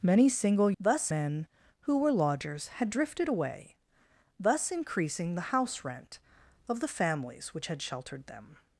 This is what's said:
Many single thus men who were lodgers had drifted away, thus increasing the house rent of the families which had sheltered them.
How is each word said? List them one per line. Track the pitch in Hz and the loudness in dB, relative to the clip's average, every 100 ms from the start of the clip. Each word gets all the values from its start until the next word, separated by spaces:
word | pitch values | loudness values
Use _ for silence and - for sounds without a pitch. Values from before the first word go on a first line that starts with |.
Many | 180 196 269 | 6 8 6
single | - 202 202 202 190 | 6 2 4 4 4
thus | 202 302 - | 2 2 0
men | 156 147 151 160 _ _ _ | -2 -2 -4 -8 _ _ _
who | - 285 | 0 2
were | 302 | 4
lodgers | 240 147 143 151 147 - | 4 2 0 -6 -10 -12
had | - 226 | -4 -2
drifted | 233 302 - 339 | 0 -2 -2 -2
away, | 202 135 - - _ _ _ _ _ _ _ | 0 -2 -6 -16 _ _ _ _ _ _ _
thus | 202 302 - | 2 2 0
increasing | 349 302 202 156 - 170 | -4 -4 -2 -2 -2 -4
the | 175 - | -4 0
house | 262 247 - | 0 0 -4
rent | 139 127 - - _ - - _ - | -10 -10 -14 -20 _ -20 -20 _ -6
of | 233 | -4
the | 302 | -4
families | - 170 156 123 120 - | 0 0 0 -4 -10 -10
which | 160 - | -10 -8
had | 156 | -8
sheltered | - 127 - 135 135 | -6 -8 -8 -14 -12
them. | 117 117 151 _ | -16 -16 -20 _